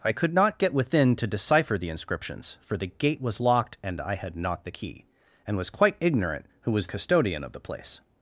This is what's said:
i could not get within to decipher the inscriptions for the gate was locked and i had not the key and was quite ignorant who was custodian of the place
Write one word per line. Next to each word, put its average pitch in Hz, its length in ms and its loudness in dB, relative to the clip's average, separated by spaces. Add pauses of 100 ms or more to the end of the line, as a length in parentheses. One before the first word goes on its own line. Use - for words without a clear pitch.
i 113 100 0
could 165 200 0
not 196 240 4
get 190 160 2
within 135 440 4
to 117 100 -2
decipher 107 500 2
the 87 120 -4
inscriptions - 720 -6
for - 140 -6
the 95 120 -4
gate 143 340 -2
was 120 180 -4
locked 120 440 2
and 90 180 -6
i 92 140 -4
had 90 200 -10
not 87 300 -2
the 90 60 -8
key - 360 -10 (400)
and 104 120 -2
was 92 120 -2
quite - 300 2
ignorant 98 480 0 (140)
who 120 100 -2
was 104 160 2
custodian 101 580 0
of 60 100 -10
the - 60 -12
place - 420 -10 (200)